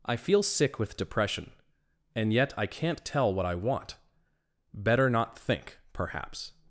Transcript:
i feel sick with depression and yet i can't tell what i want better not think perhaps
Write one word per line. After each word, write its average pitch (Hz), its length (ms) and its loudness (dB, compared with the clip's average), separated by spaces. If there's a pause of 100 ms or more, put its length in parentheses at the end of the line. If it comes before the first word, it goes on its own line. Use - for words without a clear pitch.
i 120 100 0
feel 202 280 2
sick - 360 0
with - 180 -4
depression 95 540 -2 (640)
and 110 180 2
yet 123 240 4
i 107 100 -2
can't - 380 -4
tell 123 280 2
what 92 120 0
i 87 100 0
want 104 420 -4 (760)
better 117 360 4
not 117 280 0
think - 420 -4 (140)
perhaps - 600 -6 (160)